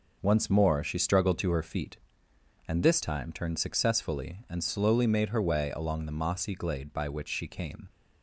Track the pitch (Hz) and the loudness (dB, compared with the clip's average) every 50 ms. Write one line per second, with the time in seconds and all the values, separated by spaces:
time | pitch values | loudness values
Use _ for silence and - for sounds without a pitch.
0 | _ _ _ _ - 95 107 110 - - 95 104 101 92 76 71 73 - - 87 | _ _ _ _ 2 4 4 4 4 4 4 6 6 6 4 2 0 -2 -2 -2
1 | - - 101 95 87 92 87 - - 90 85 82 80 - - 92 76 - - - | 0 4 4 4 6 4 2 2 0 0 0 0 -2 -2 -4 -6 -6 -6 -10 -20
2 | - _ _ _ _ _ _ _ _ _ _ _ _ - 82 85 92 160 165 - | -20 _ _ _ _ _ _ _ _ _ _ _ _ -2 -2 4 4 4 2 2
3 | - - 76 71 64 80 - - 90 82 82 - - 78 - - - 117 110 - | -2 -2 -4 -4 -4 -6 -6 -4 -4 -4 -2 -4 -6 -4 -4 0 0 0 0 0
4 | - - 78 69 67 71 85 98 120 - 87 87 - - - 101 101 107 113 120 | -2 -2 -4 -4 -4 -8 -10 -12 -10 -6 -6 -4 -4 -4 -2 0 2 4 4 4
5 | 123 113 110 107 107 98 110 117 98 87 78 76 76 73 - - 80 80 78 80 | 4 2 2 2 0 0 0 0 2 2 2 2 0 -2 -2 -4 -2 -2 -2 -2
6 | 80 76 76 78 80 82 87 - - - 95 - 90 82 76 67 69 73 _ 76 | -4 -4 -4 -2 -2 -2 -2 -2 -4 -6 -6 -4 -2 -2 -2 -4 -6 -6 _ -4
7 | 76 73 71 76 73 - - - - 78 - - 87 76 - - 92 - _ _ | -4 -2 -4 -6 -6 -6 -6 -8 -8 -8 -8 -8 -8 -8 -8 -12 -16 -18 _ _
8 | _ _ _ _ | _ _ _ _